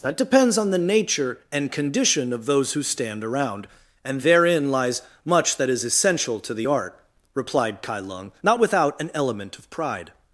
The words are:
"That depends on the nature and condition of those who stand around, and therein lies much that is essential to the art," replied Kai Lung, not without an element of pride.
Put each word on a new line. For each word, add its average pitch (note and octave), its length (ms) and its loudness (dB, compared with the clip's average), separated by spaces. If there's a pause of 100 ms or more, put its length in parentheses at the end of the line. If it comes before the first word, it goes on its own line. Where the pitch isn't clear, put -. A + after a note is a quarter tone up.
"That C#3 160 -4
depends B3+ 400 4
on G#3 140 0
the F#3 80 2
nature F3 600 0 (100)
and C#3+ 200 -2
condition C#3+ 640 0
of A#2 140 -6
those C#3 260 2
who D3+ 80 -2
stand A2 420 -6
around, A2+ 440 -4 (360)
and C3+ 180 -6
therein E3+ 500 4
lies B2+ 320 0 (200)
much E3 340 2
that C3 120 0
is A#2+ 140 0
essential B2+ 560 0
to A2+ 160 -8
the A2+ 120 -2
art," B2+ 320 -2 (380)
replied A#2+ 460 -2
Kai A2 180 -6
Lung, F#2+ 320 -10 (120)
not A3+ 160 4
without F3 420 2
an D#3 140 -6
element A2+ 420 -4
of - 140 -20
pride. A2+ 400 -6 (220)